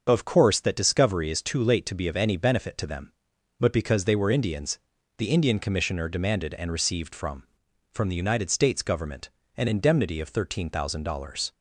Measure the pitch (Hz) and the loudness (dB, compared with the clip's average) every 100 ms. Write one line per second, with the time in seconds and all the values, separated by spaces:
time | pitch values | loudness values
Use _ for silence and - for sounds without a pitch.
0 | - 117 - 180 110 - - - 98 - | 4 2 4 6 6 6 0 0 0 4
1 | 127 92 78 80 - 139 117 110 - 90 | 4 2 -2 -4 -4 0 2 2 0 -4
2 | 87 80 107 92 123 127 - - 76 71 | -2 0 0 2 0 0 -4 -10 -8 -8
3 | - _ _ _ _ _ 120 113 - 107 | -12 _ _ _ _ _ 2 2 0 0
4 | 92 104 101 139 101 73 71 - _ _ | 2 2 2 2 0 -4 -6 -10 _ _
5 | _ - 110 160 139 107 - 95 - 90 | _ -6 0 2 2 0 0 -2 -2 -4
6 | 82 87 95 104 78 - 85 85 - 90 | -4 -2 -2 -2 -4 -6 -6 -2 -2 -4
7 | 82 - 80 69 _ _ _ _ _ - | -8 -8 -8 -8 _ _ _ _ _ -4
8 | 101 87 95 113 95 - 139 - - 85 | -2 0 0 -2 -2 2 2 2 -2 -4
9 | 78 67 - _ _ - 120 107 143 160 | -4 -10 -16 _ _ -4 -2 2 2 2
10 | 95 80 76 - 95 - 82 82 71 78 | 0 -4 -4 -4 -4 -4 -4 -4 -4 -4
11 | 78 73 69 - - _ | -6 -6 -8 -8 -8 _